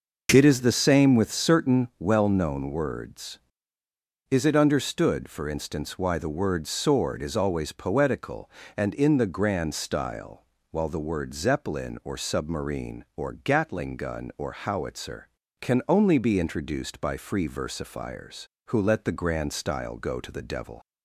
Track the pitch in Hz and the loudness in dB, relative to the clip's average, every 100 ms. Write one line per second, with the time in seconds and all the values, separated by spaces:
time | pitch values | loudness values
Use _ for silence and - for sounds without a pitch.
0 | _ _ - 127 143 123 123 - - 139 | _ _ 6 8 8 6 2 4 6 6
1 | 139 120 104 - - 165 131 127 123 _ | 8 6 4 0 2 4 4 2 2 _
2 | 87 110 104 98 82 69 69 76 73 58 | 2 4 4 4 2 -2 -4 -4 -4 -6
3 | 58 - - - _ _ _ _ _ _ | -12 -14 -16 -18 _ _ _ _ _ _
4 | _ _ _ 135 143 147 147 139 - - | _ _ _ 2 4 6 4 4 0 0
5 | 160 71 64 - 76 73 - 78 73 - | 0 0 -6 -8 -6 -6 -6 -6 -6 -2
6 | 92 82 80 76 98 87 73 - - 139 | 0 0 -2 -2 0 0 -4 -2 2 2
7 | 76 60 71 104 98 82 76 - 95 113 | 2 -4 -4 -2 0 -2 -6 -6 -2 0
8 | 143 113 - 113 - - - - 104 - | 0 -2 -6 -12 -14 -20 -14 -4 -4 2
9 | 143 147 107 82 104 92 80 - - 80 | 4 4 2 0 0 0 -2 -4 -4 -4
10 | 64 55 50 58 _ _ _ 80 80 80 | -4 -8 -14 -18 _ _ _ -4 -2 -4
11 | 76 80 67 71 104 143 - 73 62 58 | -4 -4 -6 -2 0 0 -2 -6 -6 -10
12 | 71 67 - 90 78 80 71 69 60 58 | -10 -8 -4 -4 -2 -4 -2 -4 -6 -12
13 | - - 67 62 - 147 160 92 67 64 | -14 -8 -8 -6 0 0 0 -6 -8 -6
14 | 67 58 62 - 69 - - 101 60 - | -8 -8 -10 -8 -8 -6 -4 -4 -6 -10
15 | - 57 - _ _ _ - 123 - 185 | -12 -14 -16 _ _ _ 0 0 4 4
16 | 208 147 113 95 82 87 73 69 - - | 6 4 4 2 0 -4 -6 -6 -6 -6
17 | 73 69 - 104 78 67 62 - - - | -6 -6 -4 -4 -2 -4 -8 -8 -10 -10
18 | 60 52 - - - _ - 117 98 110 | -10 -12 -14 -18 -20 _ -4 0 2 2
19 | - 82 85 80 73 - - 69 58 58 | 0 -2 -2 -2 -2 -4 -6 -6 -6 -8
20 | - 62 - 73 65 67 57 57 _ _ | -6 -6 -8 -12 -8 -8 -8 -16 _ _